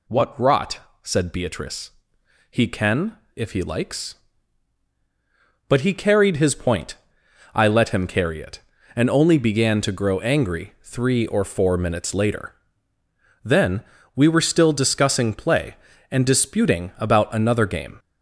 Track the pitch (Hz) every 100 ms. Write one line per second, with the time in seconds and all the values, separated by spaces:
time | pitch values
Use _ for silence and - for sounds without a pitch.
0 | _ 117 135 - 127 139 - - _ _
1 | - 101 87 90 87 - 69 - - _
2 | _ _ _ _ _ - 113 - 107 120
3 | 214 - _ - 110 95 82 90 190 -
4 | - - _ _ _ _ _ _ _ _
5 | _ _ _ _ _ _ _ 139 170 190
6 | 208 208 202 151 151 - - 101 - -
7 | _ _ _ _ - - 107 110 113 98
8 | 90 - 85 80 - - _ _ _ -
9 | 120 131 165 160 117 104 113 107 104 92
10 | 98 95 110 147 107 82 98 _ - -
11 | 127 123 110 101 95 - 95 90 87 85
12 | - 92 104 - - _ _ _ _ _
13 | _ _ _ _ 107 160 131 95 - _
14 | _ - 151 160 - - 165 147 135 -
15 | 139 - 113 104 165 131 76 - _ _
16 | _ 135 127 135 - 208 233 87 90 -
17 | 110 110 104 110 110 120 101 82 67 -
18 | _ _